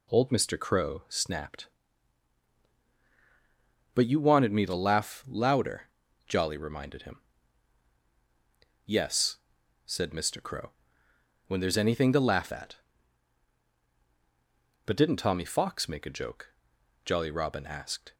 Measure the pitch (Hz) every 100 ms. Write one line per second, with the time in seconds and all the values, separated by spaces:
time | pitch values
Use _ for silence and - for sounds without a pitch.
0 | _ 113 131 113 - - - 98 73 69
1 | _ - - 85 73 - - _ _ _
2 | _ _ _ _ _ _ _ _ _ _
3 | _ _ _ _ _ _ _ _ _ -
4 | 123 147 147 147 120 104 95 90 98 104
5 | - - 135 104 123 139 - - - _
6 | _ _ _ 98 80 76 76 73 71 -
7 | - - _ _ _ _ _ _ _ _
8 | _ _ _ _ _ _ _ _ - 104
9 | - - - - _ _ _ _ - -
10 | 82 78 - - - - - _ _ _
11 | _ _ _ _ _ 95 92 90 107 117
12 | 131 139 127 95 - - - - _ _
13 | _ _ _ _ _ _ _ _ _ _
14 | _ _ _ _ _ _ _ _ - 101
15 | 156 131 107 90 82 - 185 - - 76
16 | - 69 60 - - _ _ _ _ _
17 | - 87 80 78 78 78 71 73 - -
18 | -